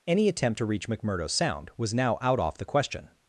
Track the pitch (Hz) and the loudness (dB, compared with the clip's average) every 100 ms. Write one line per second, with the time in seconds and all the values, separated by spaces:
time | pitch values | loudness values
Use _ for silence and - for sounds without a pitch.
0 | - 180 208 175 123 107 110 104 - 110 | 2 4 4 2 0 0 0 0 -2 -2
1 | 107 95 78 - 165 73 78 - 113 117 | -2 -2 -2 0 0 -2 -10 -4 -2 2
2 | 127 107 127 127 80 - 98 143 131 82 | 2 2 2 2 0 -2 0 0 0 -8
3 | 76 _ | -12 _